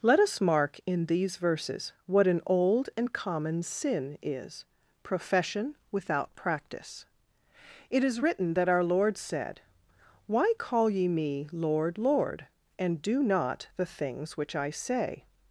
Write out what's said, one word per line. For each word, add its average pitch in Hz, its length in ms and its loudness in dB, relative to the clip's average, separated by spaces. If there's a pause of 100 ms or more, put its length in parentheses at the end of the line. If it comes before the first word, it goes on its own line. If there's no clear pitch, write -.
Let 247 160 8
us 403 220 2
mark, 156 460 2
in 175 180 0
these 180 320 0
verses, - 560 -2 (140)
what 196 180 6
an 175 220 4
old 185 480 2
and 240 160 -2
common 165 520 -4
sin 147 580 -4
is - 420 -8 (400)
profession 202 720 -2 (160)
without 160 460 -2
practice. - 680 -6 (840)
It 254 160 2
is 240 160 -2
written 214 340 0
that 180 160 2
our 180 140 4
Lord 190 340 2
said," - 440 -6 (680)
Why 285 320 2
call 226 320 2
ye 185 180 2
me 147 420 -2
Lord, 165 460 0
Lord, 240 500 0 (300)
and 175 240 0
do 247 220 0
not 165 540 0
the 180 100 0
things 139 500 -6
which 147 180 -6
I 143 140 -2
say - 560 -4 (260)